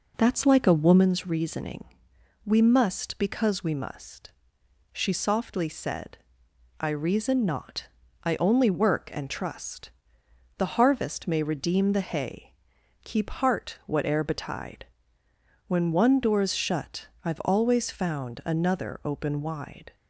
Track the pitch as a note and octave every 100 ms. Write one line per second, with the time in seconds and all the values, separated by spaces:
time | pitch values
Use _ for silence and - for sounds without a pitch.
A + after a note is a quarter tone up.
0 | _ - A3+ - C#4 C4+ G3 D#3+ D#3+ F3+
1 | F#3+ F3+ F3+ E3 D#3+ - - - - _
2 | _ _ _ _ G#3 A3 A3+ B3+ G#3 -
3 | - - G3 - A3 F#3+ E3 D3 B2 -
4 | - - - _ _ _ _ _ _ -
5 | - F3+ - G#3+ - F#3+ D#3+ - D3 E2
6 | - - _ _ _ _ _ _ D#3 D3
7 | E3 G#3 A3 C4 G#3 C#3 - - - _
8 | _ _ E3 E3 F#3 B3 B3 E3+ G#3 D3+
9 | - - C3+ - F3+ - - - - _
10 | _ _ _ _ _ - F#3 - B3+ C4+
11 | E3 - - D#3+ D3+ D3 E3+ F#3 G3 G3
12 | F3+ D#3 C3 - - _ _ _ _ _
13 | - G#3+ G#3 - C4 A3 - - - D3+
14 | - D3+ D3+ D#3 - - - - - _
15 | _ _ _ _ _ _ _ F3+ E3+ E3
16 | B3 C4+ A3+ G#3 G3 - - E3 - -
17 | - _ E3+ D#3 - G3 A#3 A#3+ - -
18 | F3 D3 B2+ A#2+ - D#3+ F3 F#3 A2 -
19 | D3 C#3+ D3+ D3 D3+ D#3 C3+ - - _